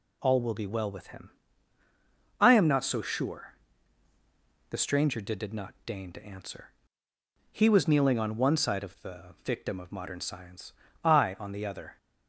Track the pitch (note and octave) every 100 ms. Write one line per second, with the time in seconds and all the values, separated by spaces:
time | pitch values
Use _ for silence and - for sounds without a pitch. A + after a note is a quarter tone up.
0 | _ _ C3 C3 A#2+ G#2 G2+ A2 G#2+ G2
1 | - - - _ _ _ _ _ _ _
2 | _ _ _ _ G#3+ A#3+ E3 C3+ - A#2+
3 | - - A#2 D#2+ - _ _ _ _ _
4 | _ _ _ _ _ _ _ - - C#3+
5 | D3+ A#2 G2+ G#2 G2+ G#2+ G2 _ - G2
6 | F#2 G2+ G#2 F#2+ - - - _ _ _
7 | _ _ _ _ _ - A3 G#3 D#3 D3
8 | C#3 A#2+ A2 A2 C3 D#3 - G2 F#2+ -
9 | G2 F2+ F2+ - - A#2+ - F#2+ F2 G2
10 | F2+ F2+ - F#2 F2+ F2+ - _ _ _
11 | D#3+ D#3 G#2 F#2+ G2+ G2+ G#2 F#2 E2 -
12 | _ _